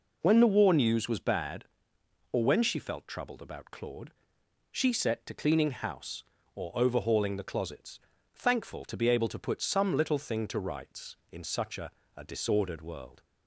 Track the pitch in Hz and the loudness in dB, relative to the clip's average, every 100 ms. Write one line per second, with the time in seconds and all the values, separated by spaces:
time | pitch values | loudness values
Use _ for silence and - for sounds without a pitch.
0 | _ _ 170 226 233 196 202 165 117 113 | _ _ 6 8 8 8 8 6 4 2
1 | 110 110 - 98 73 85 - _ _ _ | 0 -2 0 -2 -2 -8 -14 _ _ _
2 | _ _ _ 123 117 190 233 - - 73 | _ _ _ 0 2 2 2 -2 -6 -8
3 | - - 78 69 78 73 - - 87 69 | -8 -10 -10 -12 -12 -12 -14 -12 -10 -10
4 | 147 _ _ _ _ _ _ - 262 240 | -14 _ _ _ _ _ _ -2 -2 0
5 | 233 - - - 151 160 151 123 101 67 | -2 -2 -6 -2 2 2 2 -2 -6 -8
6 | - - _ _ _ - 87 113 127 117 | -12 -14 _ _ _ -10 -6 2 2 2
7 | 101 107 101 98 - 113 90 - - - | 2 2 2 -2 -4 -4 -4 -8 -16 -20
8 | _ _ _ - 247 247 - 73 - 98 | _ _ _ -2 0 0 -2 -12 -8 0
9 | 120 120 113 - - 110 - 196 202 143 | 2 2 0 -2 -4 -4 -2 0 2 0
10 | 156 147 - 110 107 110 92 71 69 - | 0 -2 -2 -4 -2 -4 -4 -6 -10 -16
11 | - - _ 85 85 - 107 - 82 _ | -16 -18 _ -12 -6 -4 -4 -6 -10 _
12 | _ - 73 - - 104 92 80 80 78 | _ -18 -12 -6 0 2 0 -4 -8 -10
13 | 64 - _ _ | -12 -18 _ _